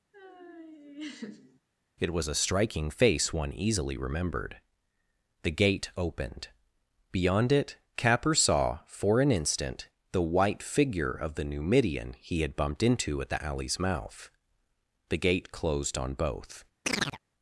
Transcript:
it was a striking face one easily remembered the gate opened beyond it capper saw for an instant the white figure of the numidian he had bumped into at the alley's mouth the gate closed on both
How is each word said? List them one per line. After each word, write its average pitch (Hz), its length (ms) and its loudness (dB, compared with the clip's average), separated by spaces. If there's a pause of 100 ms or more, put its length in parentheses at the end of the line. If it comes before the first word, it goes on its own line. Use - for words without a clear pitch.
(2000)
it 85 140 -4
was 80 160 -2
a 73 60 -6
striking 92 560 -2
face 98 440 2
one 73 180 -2
easily 76 460 -2
remembered 65 600 -4 (880)
the 87 80 2
gate 98 460 2
opened 78 520 -4 (600)
beyond 95 400 4
it 143 260 2 (200)
capper 123 380 2
saw 67 500 4
for 104 340 2
an 139 120 6
instant 76 580 -2 (220)
the 92 100 2
white 90 400 2
figure 90 500 0
of 78 240 -6
the 78 100 -4
numidian 73 760 0
he 85 220 -2
had 71 140 -2
bumped 73 280 0
into 110 380 2
at 65 100 -8
the - 120 -4
alley's 67 360 -4
mouth - 500 -4 (800)
the 85 80 0
gate 92 340 2
closed 71 460 -2
on 67 160 -4
both 67 520 -6 (760)